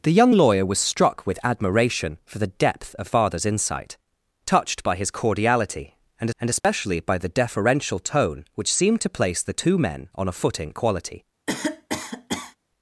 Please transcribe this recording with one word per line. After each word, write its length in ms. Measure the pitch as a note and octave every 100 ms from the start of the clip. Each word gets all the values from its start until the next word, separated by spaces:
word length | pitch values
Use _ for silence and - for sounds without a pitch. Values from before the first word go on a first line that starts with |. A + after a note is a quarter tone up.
The 100 | D#3
young 200 | F3 B3
lawyer 340 | G#3+ C3+ G2
was 140 | F#2+ G2
struck 480 | - - F#3 - -
with 140 | F#2
admiration 760 | A#2+ A#2+ G2 G#2 A#2+ - E2 D#2
for 140 | _ G2+
the 160 | G2+
depth 400 | _ C#3+ - -
of 140 | -
father's 420 | F#2+ A#2+ G2+ F2 G#2
insight, 500 | G#2 - C#2 - - _ _ _ _ -
touched 380 | F#3 - -
by 100 | G#2
his 160 | F#2 G2
cordiality, 840 | - A2+ G2 A2 B2 G#2 D#2 C#2 _ _ _
and 100 | A#2 -
and 100 | A#2+
especially 500 | - G3 G#3+ G#2+ E2+
by 200 | - F#2
the 100 | F2+
deferential 720 | B2 A#2+ - G#2+ C#3 - F#2+
tone 460 | - D3 G2+ C#2+ -
which 180 | - -
seemed 260 | - F#3+ A3+
to 80 | G3
place 340 | - G2 E2+
the 100 | -
two 240 | - E3 F#3+
men 320 | G#2+ C#2 -
on 120 | - F#2+
a 100 | -
footing 340 | - - D2+
equality. 580 | - A#2 F#2 - - _ _ - - D4+ D#4 _ - - - _ - - _ _ _